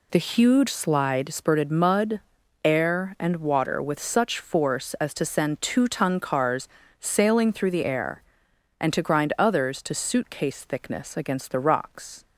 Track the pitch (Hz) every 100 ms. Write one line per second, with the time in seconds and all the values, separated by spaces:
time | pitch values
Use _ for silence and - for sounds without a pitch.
0 | _ 175 - - 240 262 262 - - 147
1 | 135 131 143 - - 156 147 156 175 196
2 | 220 214 _ _ _ _ 156 156 165 175
3 | 190 196 170 170 151 139 131 - 139 147
4 | - 233 233 - - 175 143 127 - -
5 | 151 - 160 - 151 151 - - 247 -
6 | 185 185 - 147 123 127 - - _ _
7 | - - 208 233 226 - 190 175 135 131
8 | 76 - _ _ _ _ _ _ 160 175
9 | 160 156 151 - 214 175 131 135 - 147
10 | - 247 - - 143 - - 131 - 82
11 | - - 151 135 - 127 143 147 - -
12 | - - _